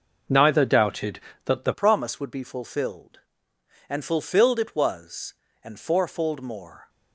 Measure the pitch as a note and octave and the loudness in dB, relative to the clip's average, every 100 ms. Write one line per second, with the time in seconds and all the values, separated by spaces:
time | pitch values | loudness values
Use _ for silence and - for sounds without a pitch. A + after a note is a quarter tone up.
0 | _ _ _ C3+ D3+ D3 C3 B2+ G#2+ - | _ _ _ 4 6 4 4 4 4 0
1 | G#2 - - - - C3 - - G#3 G3+ | -8 -8 -18 -10 -4 -2 -2 0 2 2
2 | B2 - C3+ C3+ B2 B2+ A#2 D3 B2+ F2 | -2 -8 -8 -8 -8 -10 -6 -4 -4 -6
3 | - _ _ _ _ _ _ _ _ C#3+ | -20 _ _ _ _ _ _ _ _ -8
4 | - E3 - F#3 B3 A#3 A3 D3+ C3+ F2+ | -2 -2 2 4 4 2 -2 0 0 -2
5 | E2+ - - _ _ _ A#2 G#2 - F3 | -14 -14 -16 _ _ _ -16 -14 -2 0
6 | F3 - D#3+ C#3+ B2+ G#2+ E2+ - - _ | 0 -2 -4 -4 -8 -10 -12 -20 -20 _
7 | _ | _